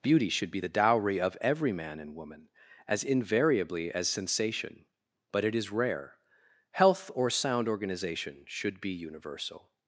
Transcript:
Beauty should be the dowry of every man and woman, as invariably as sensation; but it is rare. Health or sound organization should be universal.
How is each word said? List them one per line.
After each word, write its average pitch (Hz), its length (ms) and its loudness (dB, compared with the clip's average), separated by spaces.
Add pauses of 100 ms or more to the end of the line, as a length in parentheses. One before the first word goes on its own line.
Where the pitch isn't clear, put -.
Beauty 135 280 4
should 85 220 -2
be 95 100 -4
the 90 100 -4
dowry 104 500 4
of 90 220 0
every 143 320 0
man 80 260 -6
and 76 160 -12
woman, 76 340 -14 (380)
as 104 160 0
invariably 107 880 2
as 90 140 -2
sensation; - 760 -4 (480)
but 101 100 0
it 110 140 0
is 98 160 -4
rare. 104 440 -2 (540)
Health 190 440 4
or 127 140 2
sound 120 380 0
organization 90 800 -4
should 98 320 -6
be 98 120 -4
universal. 80 800 -10 (160)